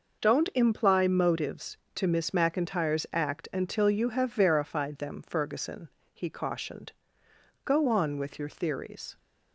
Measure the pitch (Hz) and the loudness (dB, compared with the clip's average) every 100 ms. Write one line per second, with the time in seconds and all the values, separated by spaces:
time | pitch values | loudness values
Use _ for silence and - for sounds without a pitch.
0 | _ _ 214 262 320 262 233 214 208 190 | _ _ 2 4 2 2 2 4 4 4
1 | 185 185 175 165 147 151 - - _ - | 4 4 4 2 -2 -4 -12 -16 _ -2
2 | 180 165 165 175 165 185 175 185 160 156 | 0 0 0 0 2 0 -4 -2 0 -2
3 | - 170 147 147 - 190 185 - 208 208 | -2 -4 -2 -6 -6 -4 -2 2 2 2
4 | 240 226 254 - 185 156 143 - 143 147 | 0 0 -2 2 4 4 0 -4 -4 -4
5 | 143 151 147 165 151 143 - - 165 _ | -8 -8 -4 -4 -2 -6 -8 -10 -12 _
6 | _ _ 170 - 139 - - - - _ | _ _ -8 -6 -6 -6 -10 -12 -14 _
7 | _ _ _ _ _ _ - 294 285 220 | _ _ _ _ _ _ 0 2 2 2
8 | 151 143 139 - 147 - 165 135 - - | 0 -2 -6 -6 -8 -4 -2 -2 -6 -12
9 | - - _ _ _ | -14 -16 _ _ _